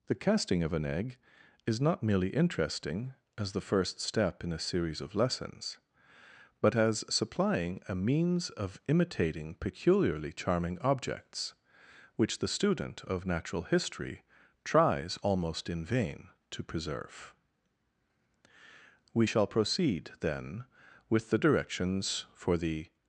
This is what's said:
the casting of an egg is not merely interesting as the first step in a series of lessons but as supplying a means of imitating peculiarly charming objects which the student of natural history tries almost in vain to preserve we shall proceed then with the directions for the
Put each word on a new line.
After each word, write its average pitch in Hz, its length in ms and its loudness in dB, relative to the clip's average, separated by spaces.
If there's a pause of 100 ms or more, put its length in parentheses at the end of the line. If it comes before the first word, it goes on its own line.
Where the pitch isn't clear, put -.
the 120 80 0
casting 185 480 2
of 80 100 0
an 78 120 0
egg 90 320 -4 (480)
is 117 160 0
not 156 220 2
merely 98 260 4
interesting 123 840 0 (240)
as 98 160 -4
the 101 140 -4
first 95 320 2
step - 440 -2
in 85 80 -4
a 80 80 -4
series 85 420 -2
of 69 140 -10
lessons - 600 -4 (840)
but 107 160 4
as 110 340 4
supplying 107 800 0
a 104 80 -2
means 165 560 2
of 98 360 -6
imitating 85 680 0
peculiarly 92 760 2
charming 87 460 0
objects - 760 -4 (640)
which - 240 2
the - 80 -2
student 143 560 -2
of 92 220 -4
natural 87 380 -2
history - 600 -2 (400)
tries 98 540 2
almost 90 520 0
in 85 160 -4
vain 101 440 -2 (200)
to - 140 -10
preserve - 720 -8 (1800)
we 113 140 4
shall 104 220 4
proceed 107 720 0
then 73 460 -4 (420)
with 110 220 0
the 110 80 4
directions 95 960 0
for 87 240 0
the 80 320 -4 (180)